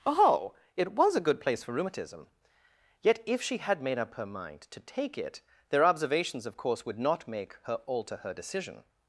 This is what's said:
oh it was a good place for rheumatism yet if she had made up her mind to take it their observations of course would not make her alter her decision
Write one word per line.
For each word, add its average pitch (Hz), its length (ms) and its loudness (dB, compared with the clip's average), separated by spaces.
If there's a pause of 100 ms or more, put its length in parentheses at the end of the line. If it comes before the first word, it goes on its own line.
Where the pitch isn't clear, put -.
oh 302 480 4 (240)
it 180 160 0
was 339 220 6
a 269 60 4
good 147 200 2
place 123 220 0
for 120 100 -8
rheumatism 110 540 -6 (720)
yet 226 240 4
if 247 160 0
she - 160 -4
had 190 240 -2
made 131 180 0
up 113 160 -4
her 113 100 -6
mind 90 360 -10 (100)
to - 80 -14
take - 380 -8
it 80 240 -8 (280)
their 143 160 4
observations 156 600 0
of 110 120 -10
course 117 280 -2
would 107 140 -6
not 143 280 0
make 107 360 -8
her 117 220 -4
alter 113 320 -6
her 95 160 -8
decision 92 520 -10 (240)